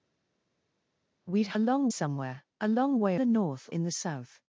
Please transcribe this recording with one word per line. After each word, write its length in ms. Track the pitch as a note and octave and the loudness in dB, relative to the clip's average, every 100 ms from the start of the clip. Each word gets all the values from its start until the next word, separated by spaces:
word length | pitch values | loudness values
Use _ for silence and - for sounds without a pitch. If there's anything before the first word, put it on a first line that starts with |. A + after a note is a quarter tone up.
| _ _ _ _ _ _ _ _ _ _ _ _ | _ _ _ _ _ _ _ _ _ _ _ _
We'd 220 | - G3 G3+ G#3+ | -2 0 2 0
long 320 | A3+ C4+ C4 | 2 2 0
somewhere, 540 | - D3+ C#3 C3 C3 _ _ | 0 -4 -4 -6 -10 _ _
a 80 | G#3+ | 0
long 320 | A3+ C4+ B3+ | 2 2 2
way 200 | G3+ F3+ | 2 2
the 100 | B3 | 2
north 420 | A3+ F3 C3 - | 2 2 -4 -6
in 140 | E3+ | -4
the 80 | E3+ | -4
south. 500 | - F#3 C#3 A#2+ - _ | -4 -6 -6 -10 -20 _